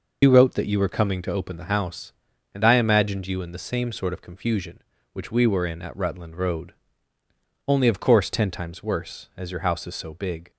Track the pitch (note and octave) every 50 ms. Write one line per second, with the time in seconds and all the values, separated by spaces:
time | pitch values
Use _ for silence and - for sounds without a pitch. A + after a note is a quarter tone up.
0 | _ _ _ _ C#3+ C#3 B2+ B2+ C3 B2+ _ - - - G2+ G2+ G2 F#2 - -
1 | G#2+ G2+ F#2+ F#2 F2 G2 F2+ G2 F2+ - F2 E2 F2 F2 G2+ G#2 F#2+ E2+ - -
2 | - - _ _ _ _ _ _ _ _ _ G2+ G#2 A2+ B2 B2 A2+ G#2+ G#2+ G#2+
3 | G#2 G2 G2 G2 F#2 F#2 F#2 F#2 F2+ E2+ E2+ E2+ - - - B2 B2 A#2+ A2+ -
4 | G2 F2+ E2 - - - F2 - - A#2 A2+ G2+ F2+ E2+ - _ _ _ _ _
5 | _ _ _ G2 - - A2 A#2+ B2 A2+ G2 F#2 F2 E2+ E2 E2 F2+ F2 - F#2
6 | F#2+ E2+ D2 F2 F2 E2 D#2+ E2+ F#2 F2+ E2+ D#2+ F2 E2+ _ _ _ _ _ _
7 | _ _ _ _ _ _ _ _ _ _ _ _ _ - C#3+ C#3 C3 A#2+ G2+ -
8 | - - A#2+ G#2 - - - - G#2+ F#2+ - - F2 E2+ E2+ - - G#2+ G2 E2
9 | E2 - - - - _ _ - F#2 F2 F#2 F2 F#2+ F#2 F2 - - F#2 - -
10 | - E2 D#2 - G2+ F#2 E2+ E2 E2+ - _